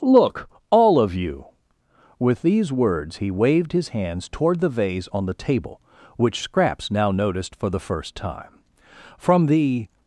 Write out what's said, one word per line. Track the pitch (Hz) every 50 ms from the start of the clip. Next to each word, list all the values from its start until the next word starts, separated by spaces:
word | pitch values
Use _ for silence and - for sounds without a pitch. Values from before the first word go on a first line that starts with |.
Look, | 320 254 262 247 180 - - - - - _ _ _ _
all | - 226 233 220 180 135
of | 110 98 87
you!" | 92 90 80 69 67 - - _ _ _ _ _ _ _ _ _ _ _ _ _
With | _ 127 123 120 -
these | - - 202 220 214 143
words | 135 127 123 104 87 78 76 80 -
he | - 104 98
waved | 92 92 113 131 151 170 175 151
his | - 180 165
hands | - - 110 95 87 85 90 -
toward | - - - 147 165 180 165
the | 185 165
vase | 123 117 104 95 90 92 90 -
on | - 101 98
the | 92 92
table, | - - - 139 117 - - - _ _ _ _ - - - _
which | - 117 117 - -
Scraps | - - - 190 180 127 73 - - -
now | 101 104 107 101
noticed | 95 95 104 104 87 92 92 - -
for | _ - 101
the | 87 92
first | - - 95 80 - - _
time. | - - 92 - - - - _ _ _ _ _ _ _ _ - - - - - _
From | - - 180 180 165
the | 143 151 160 151 139 127 120 107 - _ _ _